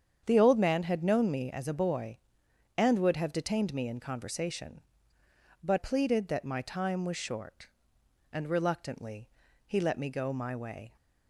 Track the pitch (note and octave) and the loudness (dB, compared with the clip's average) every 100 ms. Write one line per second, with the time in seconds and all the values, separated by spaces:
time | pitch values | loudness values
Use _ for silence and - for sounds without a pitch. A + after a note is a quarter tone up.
0 | _ _ - A3+ A3+ A#3+ F3+ E3 F3 F3 | _ _ 4 8 8 8 4 2 0 0
1 | F3 A3+ A3 C3+ B2+ - C3+ D3+ F#3 C3+ | 4 4 2 0 -4 -6 -6 -2 0 0
2 | A2+ A#2+ _ _ _ _ _ - A#3+ A3 | -6 -14 _ _ _ _ _ 2 4 6
3 | F3+ E3+ D#3+ D#3+ - A3 G3+ C#3 A#2+ A#2+ | 4 2 -2 -4 -2 -2 0 -2 -4 -6
4 | - B2+ G2 - E3+ - - - _ _ | -6 -6 -6 -6 -6 -6 -12 -14 _ _
5 | _ _ _ _ _ _ E3 F#3+ - C4+ | _ _ _ _ _ _ 0 0 2 0
6 | C#4 A3+ F#3+ D3 C3+ C3 - F#3 F#3+ F#3 | 2 2 0 -4 -2 -6 -4 -4 -2 0
7 | F3+ E3+ - A2 G2+ _ - _ _ _ | -2 -4 -6 -6 -8 _ -20 _ _ _
8 | _ _ _ D#3 D3+ E3+ E3+ E3 - - | _ _ _ -8 -2 0 0 -2 -6 -10
9 | A2+ G#2+ A2 _ _ _ _ G3+ E3+ B2+ | -10 -12 -14 _ _ _ _ 0 0 0
10 | C#3+ C3+ C3 C3+ B2 B2 A#2 F#2+ A2+ _ | -4 -4 -2 -2 -4 -6 -8 -12 -16 _
11 | _ _ | _ _